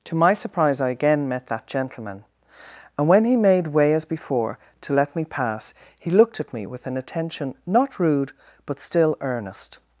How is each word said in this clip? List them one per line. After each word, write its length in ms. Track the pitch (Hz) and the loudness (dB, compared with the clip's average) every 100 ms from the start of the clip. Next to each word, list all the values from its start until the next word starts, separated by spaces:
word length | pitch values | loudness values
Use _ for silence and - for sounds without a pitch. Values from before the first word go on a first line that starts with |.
To 100 | - | -6
my 180 | 165 170 | 2 2
surprise 480 | 208 208 - 151 135 | 2 -4 0 0 2
I 80 | 131 | -2
again 380 | 127 147 151 139 | 0 2 2 0
met 200 | 127 - | -6 -6
that 200 | 110 - | -8 -4
gentleman; 580 | 139 131 - 107 98 - _ _ - - - - - | -6 -6 -8 -14 -14 -18 _ _ -20 -20 -20 -14 -2
and 100 | 151 | 4
when 160 | 196 | 4
he 140 | 226 247 | 4 4
made 300 | 202 185 160 | 4 4 2
way 260 | 151 147 | 2 4
as 100 | 156 | 2
before, 540 | - 160 - 131 110 113 _ _ | -2 -8 -2 -2 -2 -6 _ _
to 120 | - | -2
let 220 | 139 143 | 0 0
me 80 | 170 | -4
pass, 500 | 160 - 120 107 - - - _ | -6 -4 -4 -6 -10 -16 -20 _
he 100 | 165 | 2
looked 300 | 185 226 - | 4 4 0
at 140 | 147 | -8
me 120 | 120 | -8
with 220 | 95 123 131 | -10 -10 -6
an 100 | 131 | -6
attention 580 | - 170 165 - 135 - | -6 -6 -6 -6 -8 -8
not 340 | - 214 269 - | 0 0 0 0
rude, 340 | 170 143 135 - _ _ | 2 2 -2 -8 _ _
but 140 | - 143 | -10 -6
still 360 | - 170 156 - | -2 2 2 0
earnest. 580 | 139 120 98 - - - _ _ | -4 -4 -6 -12 -18 -18 _ _